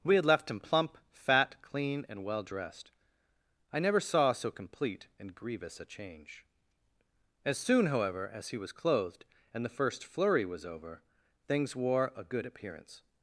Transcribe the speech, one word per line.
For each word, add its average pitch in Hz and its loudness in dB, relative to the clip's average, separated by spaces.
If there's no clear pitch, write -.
We 185 6
had 180 4
left 156 6
him 107 -6
plump, 160 0
fat, - 4
clean, 143 -6
and 101 -10
well 104 -2
dressed; 92 -10
I 147 -2
never 202 2
saw 147 4
so 117 -2
complete 101 -6
and 98 -12
grievous 98 -10
a 80 -10
change. 82 -16
As 139 -2
soon, 247 4
however, 98 0
as 107 -10
he 123 -6
was 98 -6
clothed, 110 0
and 117 -4
the 117 -8
first 131 -2
flurry 170 2
was 87 -8
over, 82 -12
things 143 0
wore 127 2
a 104 -12
good 117 -4
appearance. 87 -14